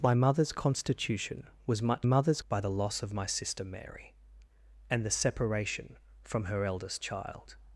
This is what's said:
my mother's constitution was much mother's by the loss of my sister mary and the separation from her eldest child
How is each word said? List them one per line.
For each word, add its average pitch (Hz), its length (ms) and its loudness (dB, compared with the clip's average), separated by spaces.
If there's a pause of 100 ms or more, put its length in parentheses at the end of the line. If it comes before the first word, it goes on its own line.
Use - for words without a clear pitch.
my 123 120 6
mother's 139 360 4
constitution - 960 -2 (200)
was 113 160 0
much 120 240 2
mother's 139 440 4
by 104 100 0
the 98 100 -2
loss 101 320 -2
of 104 120 -6
my 98 120 -2
sister - 380 -6
mary - 500 -12 (760)
and 117 160 0
the 107 40 0
separation - 880 -2 (260)
from 107 220 -4
her 101 200 0
eldest 92 340 -4
child - 560 -8 (200)